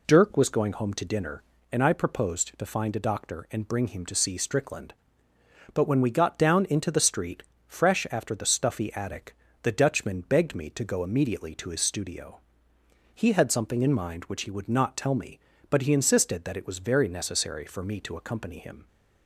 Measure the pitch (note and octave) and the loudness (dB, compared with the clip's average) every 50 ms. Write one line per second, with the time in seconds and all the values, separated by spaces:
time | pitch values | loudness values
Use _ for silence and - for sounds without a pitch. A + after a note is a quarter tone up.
0 | _ - D3 E3 G#3 G#3 - C#3+ B2+ - - A#2 G#2+ G#2 F#2+ - A2 G2+ G2 - | _ 8 8 8 8 6 4 2 2 2 2 0 0 0 -2 -2 -4 -4 -4 -6
1 | G2+ F2 G#2+ G#2+ F2 D2+ D2 - _ _ _ _ _ _ - B2 C3 D#3 F3 - | -4 -4 -4 -4 -4 -6 -10 -12 _ _ _ _ _ _ 0 2 2 2 2 2
2 | - - - - A2+ F2 E2 E2+ - - - - G#2 - - A2+ A2 G#2+ G#2 A2 | -2 -4 -2 -2 -2 -2 -2 -4 -6 -6 -6 -12 -12 -6 -4 -4 -2 -2 -4 -2
3 | G2+ A2+ G#2 - - - F2 D#2+ - _ - A2 G#2+ _ A#2 A#2+ B2 G#2 - F#2 | -2 -2 -2 -2 -6 -10 -12 -12 -10 _ -6 -6 -4 _ -2 -2 -2 -2 -4 -10
4 | F2 - F#2 - - G2+ F#2 F2+ - - - C#3 - - - C#2 C2+ C2 - _ | -10 -6 -2 -2 -2 -2 -2 -6 -6 -2 -2 -2 -2 -4 -12 -12 -12 -16 -20 _
5 | _ _ _ _ _ _ _ _ _ _ _ - - - - D#3+ D3 D3+ C#3 C3 | _ _ _ _ _ _ _ _ _ _ _ -20 -20 -4 0 0 2 2 4 2
6 | B2+ B2 A#2 E3 E3+ - - - D#3+ D#3 E3+ F#3+ G3 - C#3+ D3+ - F3 D3+ D#3 | 2 2 4 2 2 2 2 2 4 6 6 4 4 2 0 0 0 0 0 2
7 | - - - - F2 F2 F2+ - - _ _ _ _ _ - - E3 F3+ F#3+ - | 0 2 0 -2 -6 -6 -10 -14 -18 _ _ _ _ _ -2 2 4 4 4 2
8 | - - - A2+ - - A2+ G2 - - - - - A#2+ - - A2 G#2 - G#2 | -2 -4 -6 -6 -4 -6 -8 -4 0 -2 0 2 0 -2 0 -2 -6 -4 -4 -6
9 | G2+ F#2 D#2+ - _ - _ _ _ _ _ _ - A#2+ A2 - C#3 D3+ - - | -6 -6 -8 -10 _ -18 _ _ _ _ _ _ -4 -2 4 4 4 4 4 0
10 | - A2 F#2 F#2 - _ C3 D#3 F3 D3 - F2+ D#2 D2 _ - A#2 G2+ G2+ F#2 | -2 -2 -4 -4 -2 _ 2 2 2 0 -4 -8 -8 -8 _ -8 -6 -4 -2 -4
11 | F2+ F2+ G#2+ C3+ D3+ A#2+ F#2+ - - D#2+ D2+ - - F#2 E2 D#2+ - - - A2 | -2 0 0 0 2 0 -2 -6 -6 -10 -12 -10 -8 -8 -4 -2 -2 -2 -2 -4
12 | F#2+ F2+ D#2+ C#2+ C#2 D2 - - _ _ _ _ _ _ _ _ _ _ _ _ | -8 -6 -10 -12 -14 -16 -18 -20 _ _ _ _ _ _ _ _ _ _ _ _
13 | _ _ _ - - A#3+ G#3+ F3+ D3+ B2 - B2 A2+ - B2 A#2+ B2+ C#3+ C#3+ G#2+ | _ _ _ 2 4 4 6 6 4 4 2 0 0 0 0 2 4 4 2 2
14 | F2+ F2 E2 E2 - - G2 - - A2 F#2+ G2+ F#2+ - A#2 C3 C3 - _ - | 0 -4 -8 -10 -8 -8 -8 -8 -6 -6 -8 -8 -4 0 2 2 2 0 _ -4
15 | - C#3 C3+ A#2+ - - - _ _ _ _ _ _ _ - C#3 B2 C#3 D3 C#3 | -2 0 -2 -2 -4 -8 -16 _ _ _ _ _ _ _ 0 2 4 4 2 4
16 | C3 - B3 A#3+ - - G2+ F2 E2+ F#2 F2+ F#2+ - - F#2 F2+ F#2 A2 B2 C#3+ | 4 4 4 4 4 2 -2 -6 -6 -8 -8 -8 -8 -8 -10 -6 -2 2 2 2
17 | C3+ F#2 F2 F2 - - F2 - - E2+ D#2 D#2 D2 - - G2 F2+ G2 G#2+ F#2+ | 2 2 -2 -6 -6 -4 -2 -4 -4 -4 -6 -10 -10 -10 -10 -8 -6 -4 -6 -6
18 | - - E2 E2 _ - A#2 A2 - F2 E2 D#2 - - - - - _ _ _ | -6 -10 -10 -10 _ -6 -6 -6 -6 -10 -12 -12 -14 -16 -16 -16 -20 _ _ _
19 | _ _ _ _ _ | _ _ _ _ _